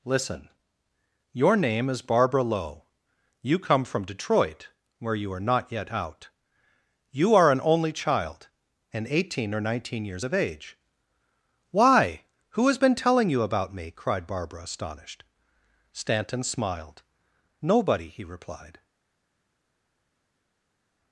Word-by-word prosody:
Listen: 130 +1 -3 0.8
Your 140 - +4
name 125 - +1
is 130 -2 -3
Barbara 125 +3 +3
Lowe; 95 - -5 0.6
you 155 +9 +1
come 145 -7 +2
from 100 - -5
Detroit, 95 +1 -1 0.3
where 115 -1 -4
you 105 -2 -5
are 95 - -7
not 125 +4 0
yet 115 - -7
'out'; - - -7 0.8
you 185 - +4
are 170 -6 +9
an 130 0 +1
only 160 0 +2
child; 155 - -3 0.4
and 110 -1 -6
eighteen 150 - -2
or 110 - -3
nineteen 115 +1 -4
years 95 +1 -8
of 130 - -6
age." 75 -1 -3 0.9
"Why, 250 +7 +5 0.3
who 235 +5 +1
has 275 -2 +4
been 260 -1 +4
telling 245 -4 +3
you 130 -5 +1
about 105 -3 -2
me?" 85 -4 -11
cried 85 +1 -5
Barbara, 90 -5 -9
astonished. - - -11 0.7
Stanton 120 +3 -3
smiled. 85 -10 -5 0.6
"Nobody," 155 - +2
he - - -14
replied. 90 +1 -16
125 Hz, 125 wpm, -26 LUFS, 100-160 Hz, 0.9 s, are